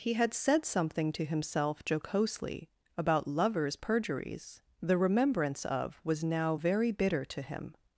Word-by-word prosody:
He 235 - 0
had 235 0 +2
said 305 +4 +3
something 160 -3 0
to 160 +1 -3
himself 150 -1 -2
jocosely 185 +1 -2 0.3
about 160 -4 +2
lovers' 155 -1 +1
perjuries, 225 0 -3 0.2
the 180 +1 +3
remembrance 190 - +2
of 135 - -4
was 160 0 -1
now 160 -1 +1
very 190 +9 +2
bitter 195 -9 +1
to 140 - -8
him. 135 - -9
165 Hz, 145 wpm, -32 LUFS, 155-215 Hz, 0.3 s, said